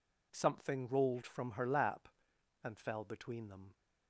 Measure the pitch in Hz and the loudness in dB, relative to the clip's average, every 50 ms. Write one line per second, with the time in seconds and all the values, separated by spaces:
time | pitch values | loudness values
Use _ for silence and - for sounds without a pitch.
0 | _ _ _ _ _ _ - - - 156 139 - - - 139 131 127 110 131 139 | _ _ _ _ _ _ -4 4 4 4 4 2 -4 -2 -2 -2 -2 2 4 4
1 | 135 131 123 123 123 - - - 123 123 113 - 123 123 139 147 123 104 - - | 4 4 2 -2 -6 -8 -6 -4 -4 -4 -2 -2 0 2 4 4 4 2 2 -4
2 | _ - _ _ _ _ _ _ _ _ _ _ - 120 107 - - 117 110 107 | _ -20 _ _ _ _ _ _ _ _ _ _ -8 -8 -8 -4 -4 -4 -4 -4
3 | 104 98 113 - - - 120 117 113 104 98 98 95 95 - _ _ _ _ _ | -4 -6 -8 -8 -6 -6 -6 -6 -6 -8 -10 -12 -14 -16 -18 _ _ _ _ _
4 | _ | _